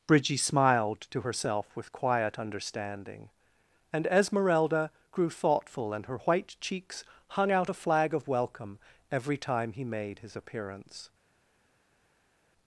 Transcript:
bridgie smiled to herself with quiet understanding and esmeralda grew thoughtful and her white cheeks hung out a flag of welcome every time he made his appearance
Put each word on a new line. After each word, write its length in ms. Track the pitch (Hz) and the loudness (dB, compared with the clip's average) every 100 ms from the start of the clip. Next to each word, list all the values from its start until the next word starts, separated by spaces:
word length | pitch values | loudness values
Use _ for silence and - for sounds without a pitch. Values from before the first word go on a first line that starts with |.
| - | 6
bridgie 300 | 156 131 139 | 4 4 -2
smiled 640 | - 143 135 120 107 107 - | 2 4 6 6 2 -4 -6
to 100 | - | -6
herself 540 | 117 110 113 104 - | -4 -4 -2 -2 -4
with 160 | - - | -12 -12
quiet 480 | - 127 120 107 110 | -4 0 2 0 -2
understanding 880 | 110 101 - 113 101 101 98 104 110 _ _ _ _ _ _ | -8 -8 -8 -6 -6 -8 -12 -16 -18 _ _ _ _ _ _
and 140 | 156 170 | -4 4
esmeralda 800 | 185 196 202 190 160 156 160 156 _ _ | 4 4 2 4 4 4 2 -2 _ _
grew 180 | - 170 | -2 -2
thoughtful 640 | - 170 147 - - 107 | 2 2 2 0 -6 -4
and 140 | 104 101 | -4 -6
her 100 | 127 | -4
white 300 | - 175 - - | 2 0 0 -12
cheeks 420 | - 185 - - - - _ | -8 -8 -8 -18 -18 -20 _
hung 220 | - 196 | 0 2
out 200 | 190 180 | 2 0
a 40 | |
flag 420 | 185 - 156 156 | -4 2 2 4
of 140 | 156 139 | 0 0
welcome 520 | 123 123 - 107 98 - _ _ | 0 0 -4 -14 -14 -20 _ _
every 260 | 135 131 143 | -4 -2 -4
time 340 | - 120 113 | 0 -2 -2
he 140 | 107 | -6
made 340 | 123 110 104 101 | -6 -4 -6 -10
his 160 | 110 | -12
appearance 760 | - - 117 101 98 - - - _ _ _ _ _ _ _ _ _ _ _ _ _ _ _ | -14 -10 -8 -8 -10 -14 -18 -18 _ _ _ _ _ _ _ _ _ _ _ _ _ _ _